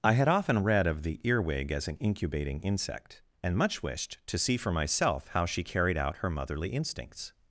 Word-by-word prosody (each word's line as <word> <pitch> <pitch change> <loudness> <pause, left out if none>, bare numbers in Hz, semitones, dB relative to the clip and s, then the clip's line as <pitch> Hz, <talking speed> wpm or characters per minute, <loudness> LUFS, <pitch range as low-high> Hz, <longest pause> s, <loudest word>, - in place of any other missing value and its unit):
I 110 0 +7
had 135 +5 +5
often 165 - +4
read 100 -4 +5
of 75 -2 -1
the 80 -2 -4
earwig 80 - +1
as 75 +3 -2
an 80 -3 -5
incubating 80 -9 -2
insect, 95 +1 -4 0.2
and 90 0 0
much - - +1
wished - - -5
to - - -3
see 125 - +3
for 105 -5 -2
myself 80 -2 +2
how 90 -1 0
she 85 +1 -2
carried 90 +1 +1
out 70 -1 -2
her 95 - -2
motherly 75 +4 -4
instincts. 145 +7 -5
90 Hz, 200 wpm, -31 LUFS, 75-105 Hz, 0.2 s, I